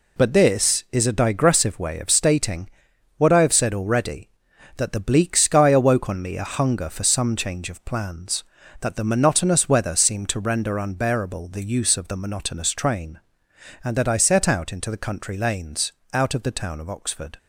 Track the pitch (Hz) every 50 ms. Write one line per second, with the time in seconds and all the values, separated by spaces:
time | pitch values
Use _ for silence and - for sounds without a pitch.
0 | _ _ _ - 135 120 - 196 190 120 98 107 - - - - - _ - 123
1 | 110 123 104 92 123 113 104 - 143 170 165 - - 110 - - 90 80 80 80
2 | - - - - - 156 151 147 - - 90 82 92 - - _ _ _ _ _
3 | _ _ _ _ 147 156 170 175 165 151 - - 127 110 98 101 95 101 117 120
4 | 110 87 76 - - _ _ _ _ _ _ _ - - - - 127 - - 110
5 | 95 - 120 151 175 - - - - - - 151 151 143 139 135 123 135 127 123
6 | - - 98 92 90 92 90 92 98 - - - 139 131 123 95 87 80 - -
7 | 98 - - - 123 120 113 - - 98 87 90 87 - 87 - _ - 127 117
8 | 104 95 87 82 90 98 - - - _ _ _ - - - - - 113 - -
9 | 107 110 113 120 135 156 143 - 180 180 175 156 - - 139 120 104 85 82 -
10 | - - 107 101 101 - - 110 98 113 113 113 107 104 101 101 101 101 92 90
11 | 117 117 120 117 101 90 90 87 85 87 95 101 98 104 117 123 110 - - 101
12 | 90 - 98 95 98 101 104 95 - - 90 85 82 - - - - 143 120 92
13 | 80 80 80 - _ _ _ _ _ _ _ _ - - - - - 123 117 127
14 | 123 123 113 113 - - 185 196 - - 104 90 82 - 104 90 - 113 110 -
15 | - - 104 90 - - 98 98 110 117 107 92 85 76 76 - - - _ _
16 | _ _ - 131 135 127 - 123 - 131 - - - 90 78 76 80 90 101 -
17 | _ - - - 76 76 - - _